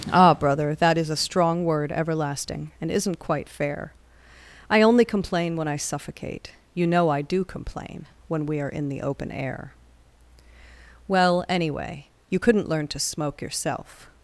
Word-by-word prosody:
"Ah, 180 -2 +9
brother, 145 +1 0
that 165 +1 +4
is 165 -1 -1
a 155 - -2
strong 170 +2 +2
word 155 -2 0
everlasting 155 -2 -4
and 165 - -4
isn't 195 -2 -1
quite 155 -4 -4
fair. 145 0 -6 0.8
I 215 0 +7
only 230 +2 +8
complain 175 -5 -2
when 160 -1 -3
I 145 0 -2
suffocate; 145 0 -8 0.2
you 175 -1 0
know 170 -1 +4
I 145 -1 +1
do 180 +6 -1
complain 180 -2 -13 0.2
when 160 -2 -3
we 150 0 -3
are 140 -1 -4
in 145 +1 -5
the 135 -1 -7
open 140 -1 -6
air." 130 - -8 1.3
"Well, 180 -2 +4
anyway, 160 -5 -3 0.2
you 185 - 0
couldn't 210 -5 +3
learn 155 -2 -1
to 140 - -7
smoke 145 -1 -3
yourself." - - -6
160 Hz, 160 wpm, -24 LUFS, 145-175 Hz, 1.3 s, Ah